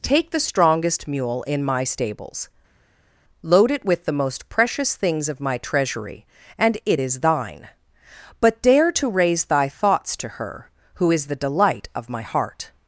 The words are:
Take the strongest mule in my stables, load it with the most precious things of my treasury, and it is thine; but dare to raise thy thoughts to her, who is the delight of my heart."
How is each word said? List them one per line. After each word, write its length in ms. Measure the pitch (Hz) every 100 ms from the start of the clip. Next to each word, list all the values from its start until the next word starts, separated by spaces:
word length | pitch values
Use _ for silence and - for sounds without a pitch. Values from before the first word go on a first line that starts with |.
Take 300 | - 294 330
the 80 | 320
strongest 680 | - - 165 160 170 170 -
mule 360 | 143 120 123
in 200 | - 143
my 200 | 139 127
stables, 680 | 131 - 113 104 - - - _ _ _ _ _ _ _ _ _
load 300 | 160 180 233
it 120 | 285
with 220 | 190 175 -
the 60 |
most 360 | 147 135 - -
precious 480 | - 233 - 269 -
things 320 | 185 156 147
of 120 | 135
my 180 | 139 127
treasury, 680 | - 143 135 117 104 - _ _ - -
and 200 | 226 220 -
it 160 | 151
is 220 | 131 127
thine; 480 | 160 151 107 73 - _ _ _ _ - - -
but 200 | 226 220
dare 300 | 247 277 330
to 160 | 349 269
raise 360 | 185 175 170
thy 240 | - 147 139
thoughts 480 | - 202 185 - -
to 120 | 117
her, 400 | - 107 - - _ _
who 160 | - 175
is 160 | 165 143
the 80 |
delight 540 | 143 139 147 196 117 -
of 140 | - 117
my 120 | 120
heart." 500 | 110 147 107 - - _